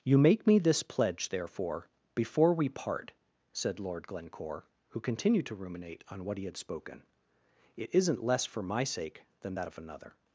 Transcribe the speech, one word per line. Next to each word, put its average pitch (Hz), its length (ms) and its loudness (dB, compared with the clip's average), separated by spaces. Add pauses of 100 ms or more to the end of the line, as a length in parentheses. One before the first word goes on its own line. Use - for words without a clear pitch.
"You 135 140 6
make 156 300 6
me 214 100 8
this 165 240 4
pledge, - 480 -2
therefore, 85 580 -4 (280)
before 156 380 4
we 160 160 2
part," - 420 -6 (420)
said 98 260 -4
Lord 90 280 -6
Glencore, 82 580 -10 (240)
who - 100 -8
continued 170 460 0
to 110 100 -8
ruminate 90 540 -12
on 98 160 -10
what 101 120 -4
he 98 80 -8
had 87 120 -10
spoken. - 460 -10 (720)
"It 110 160 -8
isn't 180 300 2
less 123 220 0
for - 180 -6
my 104 200 -2
sake 85 400 -6 (180)
than 95 160 -6
that 90 140 -4
of - 120 -12
another." 80 380 -14 (180)